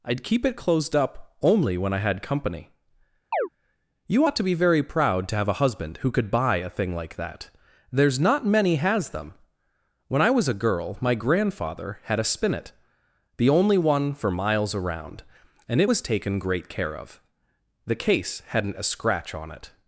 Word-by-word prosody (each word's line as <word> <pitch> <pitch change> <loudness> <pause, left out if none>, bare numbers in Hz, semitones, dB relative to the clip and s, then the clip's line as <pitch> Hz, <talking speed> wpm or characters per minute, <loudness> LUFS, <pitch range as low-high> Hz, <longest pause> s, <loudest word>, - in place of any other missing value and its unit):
I'd 120 +1 -3
keep 235 +4 0
it 260 -3 +1
closed 160 -8 0
up 140 -3 -2
only 90 - +4
when 100 +2 -2
I 95 - 0
had 100 -1 -1
company. 140 +1 -5 1.4
You 300 +5 +4
ought 295 -3 +3
to 220 - +1
be 185 -1 +1
very 170 -3 +4
proud 130 - 0
to 110 - -3
have 105 0 0
a 100 - -1
husband 90 - -1
who 130 - -1
could 115 -5 -1
buy 120 -2 +2
a 90 +1 -5
thing 90 -2 -4
like 85 -2 -8
that. - - -9 0.4
There's 135 0 +3
not 260 - +3
many 205 -4 +4
has 190 +6 +1
them. 75 0 -10 0.7
When 135 +4 +1
I 230 - +6
was 250 -4 +3
a 100 - -1
girl 100 -3 -1
my 125 -1 +2
grandfather 130 - -2
had - - -2
a - - +2
spinet, - - -1 0.6
the 120 - +4
only 190 +6 +5
one 145 -3 +2
for 115 -8 -2
miles 105 +3 0
around, 85 -6 -6 0.4
and - - +2
it 200 - +4
was 240 -3 +3
taken 100 -3 -2
great 95 -3 -3
care - - -5
of. - - -15 0.7
The - - -1
case - - 0
hadn't 100 -3 -2
a - - -8
scratch - - -1
on - - -10
it." - - -17
125 Hz, 185 wpm, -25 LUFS, -, 1.4 s, I